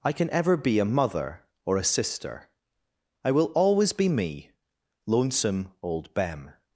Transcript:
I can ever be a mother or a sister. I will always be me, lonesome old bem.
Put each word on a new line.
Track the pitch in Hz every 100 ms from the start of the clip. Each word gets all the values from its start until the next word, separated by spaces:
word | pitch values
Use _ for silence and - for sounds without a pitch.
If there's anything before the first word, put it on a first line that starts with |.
I | 143
can | 143 165
ever | 160 170 170
be | 139 107
a |
mother | 101 135 127 82 69 85 _ _
or | - 95
a |
sister. | 95 - 107 - 80 60 - _ _ _ _ _ _ _
I | 131
will | 139 160
always | 165 190 202 208
be | - 196
me, | 135 85 73 - _ _ _ _ _
lonesome | - 113 131 127 107 95 92 _
old | 90 82 -
bem. | - 90 76 67 - _